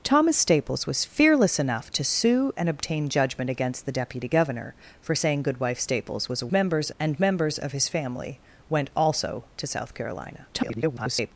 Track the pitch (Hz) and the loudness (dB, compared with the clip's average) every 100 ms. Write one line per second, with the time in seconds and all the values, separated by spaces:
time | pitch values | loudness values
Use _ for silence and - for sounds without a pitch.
0 | - 294 320 311 - 156 - 131 - 135 | 4 4 6 4 4 2 2 -4 -4 -4
1 | - - 311 294 208 - 139 117 - - | -4 4 6 6 4 2 0 -2 -4 -2
2 | 143 - 233 247 269 - 170 151 - 156 | 0 4 4 4 0 0 -2 -2 -4 -2
3 | 147 147 131 - 127 131 127 127 - 131 | 0 2 0 0 -4 -2 -2 -2 -6 -4
4 | 123 127 123 160 151 120 107 - - - | -4 -6 0 2 2 -2 -8 -16 -20 -14
5 | - 156 156 143 139 127 123 123 - 120 | -4 0 2 0 -2 -2 -2 -2 -2 -2
6 | - 110 - 123 120 196 190 156 143 - | -2 -6 -4 -4 0 0 2 0 -2 -4
7 | 156 143 196 185 156 - 139 139 - 170 | -4 0 0 2 0 -2 -6 -2 -2 -2
8 | 135 127 - 139 - - - 151 135 - | -4 -6 -10 -12 -20 -20 -2 -2 0 2
9 | 156 151 76 107 - - - - 113 - | 2 2 -4 -6 -10 -10 -6 -6 -8 -8
10 | 113 90 - - - - - 113 151 123 | -8 -8 -10 -16 -10 -4 -4 0 -2 -2
11 | 120 - 107 | -4 -2 -4